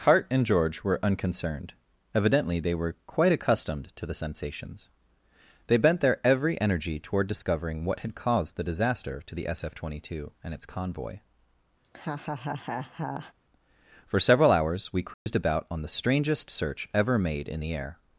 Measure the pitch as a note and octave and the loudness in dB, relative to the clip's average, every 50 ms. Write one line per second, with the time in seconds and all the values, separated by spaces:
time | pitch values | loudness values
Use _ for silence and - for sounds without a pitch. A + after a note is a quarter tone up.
0 | - D3+ D#3+ F#3 - - C3+ C3 B2 A2 G#2 F2 D#2+ D#2+ D#2+ - - G2+ F2+ - | 6 6 6 6 4 2 0 2 4 4 4 4 4 2 0 -2 0 0 0 2
1 | - G#2 G2 - - F#2 F2+ - - E2 D2+ C#2 - - - _ _ _ _ _ | 2 0 0 2 0 -2 -2 -2 -4 -4 -4 -6 -8 -12 -16 _ _ _ _ _
2 | _ _ - A2 G2+ G#2+ B2+ C#3+ - E2 E2+ E2+ D#2+ F2 F2 E2 E2+ E2+ E2 _ | _ _ -2 2 2 4 2 2 2 0 -2 0 0 0 -2 0 -2 -4 -4 _
3 | _ - - - E3 F#3 E3+ - - - A2+ F#2+ - - D#2 C#2+ C2+ - _ - | _ -6 0 2 4 4 2 2 2 2 2 2 2 -2 -4 -6 -8 -12 _ -10
4 | - D2+ D#2+ - D#2+ D#2 D#2 - D2+ D2 - - - - - - - - _ _ | -8 -6 -4 -4 -4 -4 -6 -6 -6 -6 -8 -8 -12 -12 -14 -14 -16 -20 _ _
5 | _ _ _ _ _ _ _ _ - - _ _ _ - A#2+ A2+ A2+ D#3 F3 F3 | _ _ _ _ _ _ _ _ -20 -20 _ _ _ 2 4 6 6 4 4 6
6 | - C3 A2+ - - B2 C3+ C3 C#3+ E3 E3 - - G#2 F#2+ D#2+ - F2 D#2 D2+ | 4 2 2 4 4 4 4 4 2 -2 0 2 2 2 2 2 0 -4 -6 -6
7 | - - - G2 G2 G2 G#2 - - - E2+ D#2 E2 E2 D#2+ D#2 E2 F2+ - - | -6 0 0 0 2 2 -2 -2 0 0 -2 0 -2 -4 -4 -2 -2 -2 -2 -2
8 | - A2+ - - - B2 A#2+ G#2 D#2+ - - - E2 E2+ E2 E2 G#2+ B2 A#2+ - | -4 -10 -10 -4 -2 0 2 2 0 -2 -4 -6 -4 -4 -2 0 0 0 0 -2
9 | - C#2 C2+ C#2+ - - D#2+ E2 - - E2 - D#2+ D#2 - - - D#2+ D2+ D2+ | -4 -6 -8 -8 -10 -10 -8 -6 -4 -2 -2 -2 -4 -4 -8 -8 -8 -8 -8 -8
10 | - - F2 D#2 D2 D2 _ _ - E2+ D#2+ - - - - F#2 F#2 F#2 E2 - | -8 -8 -8 -8 -8 -10 _ _ -10 -10 -8 -8 -10 -10 -8 -6 -6 -4 -6 -6
11 | B1+ G#1+ - G#2 _ _ _ _ _ _ _ _ _ _ _ _ _ _ _ - | -8 -8 -10 -12 _ _ _ _ _ _ _ _ _ _ _ _ _ _ _ -12
12 | - E3 D3 D3 - - D3+ B2 A#2+ C#3+ C#3 B2+ - - A#2 B2+ C3+ - - - | -8 -8 -8 -6 -6 -8 -8 -6 -6 -8 -8 -6 -6 -6 -6 -6 -6 -10 -8 -6
13 | D#3+ C3+ C3+ - - - _ _ _ _ _ _ _ _ _ _ _ _ - - | -6 -6 -6 -8 -10 -14 _ _ _ _ _ _ _ _ _ _ _ _ -20 -20
14 | _ - - G2 - - B2 B2+ D#3 C#3 G2 E2 D#2 D#2+ E2+ F#2+ - - - F#2 | _ -2 0 2 6 6 8 8 8 6 6 6 4 2 -2 -4 -6 -2 -2 -4
15 | F2 - - _ _ - - F2 - E2 D#2 D#2 - _ E2+ D#2+ D#2 D2+ - - | -4 -4 -14 _ _ -2 -2 2 2 2 0 0 -2 _ -6 -6 -4 -6 -6 -2
16 | - A#2+ C3 C#3+ C#3+ D3+ D3+ - - - - - F#2 D2+ - - - - - G#2 | 0 0 0 2 2 0 -2 -2 -2 -2 -2 -2 -2 -2 -4 -6 -10 -2 0 0
17 | G#2 B2 B2+ A2 F#2 E2 D2+ D2 C#2+ - - D#2 D2+ D#2+ E2 D2 C#2 C#2+ - _ | 2 2 2 2 2 0 0 -2 -4 -4 -6 -4 -4 -4 -4 -4 -6 -8 -10 _
18 | _ _ _ | _ _ _